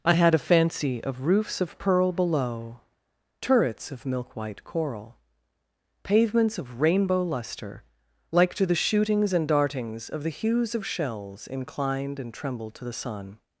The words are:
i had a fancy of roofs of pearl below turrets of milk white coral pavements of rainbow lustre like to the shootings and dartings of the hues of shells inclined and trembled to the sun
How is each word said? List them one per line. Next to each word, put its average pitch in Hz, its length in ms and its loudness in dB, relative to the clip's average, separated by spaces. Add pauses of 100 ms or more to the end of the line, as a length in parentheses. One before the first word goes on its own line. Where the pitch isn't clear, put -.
i 170 120 4
had 170 180 6
a 156 60 4
fancy 160 640 2
of 127 180 -4
roofs 190 400 0
of 175 160 -4
pearl 185 340 2
below 127 680 -2 (600)
turrets 185 520 0
of 131 140 -12
milk 127 300 -4
white 107 280 -8
coral 120 540 -6 (840)
pavements 220 560 2
of 123 240 -6
rainbow 185 400 4
lustre 117 640 -6 (480)
like 180 240 4
to 196 100 2
the 175 80 0
shootings 208 600 2
and 160 140 2
dartings 139 600 0
of 147 140 -6
the 160 60 -2
hues 226 440 0
of 214 140 -4
shells 104 600 -6
inclined 135 680 -4
and 120 160 -8
trembled 113 420 -6
to - 100 -10
the 120 80 -6
sun 104 460 -8 (200)